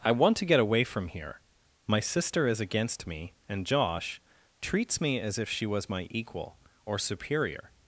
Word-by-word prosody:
I 110 - +5
want 125 - +6
to 205 - -1
get 170 - +7
away 115 +2 +5
from 105 -7 -5
here; - - -11 0.4
my 105 0 +3
sister 170 +3 +1
is 115 -1 +1
against 110 +3 -1
me, 85 +1 -10 0.2
and 95 -3 -5
Josh. - - 0 0.4
treats 210 +2 +1
me 140 -6 +1
as 105 0 -3
if 110 - -2
she 110 - -1
was 105 -1 -2
my 95 -2 -4
equal, 115 -1 -7 0.3
or - - -3
superior." - - -2
110 Hz, 185 wpm, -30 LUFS, 100-125 Hz, 0.4 s, get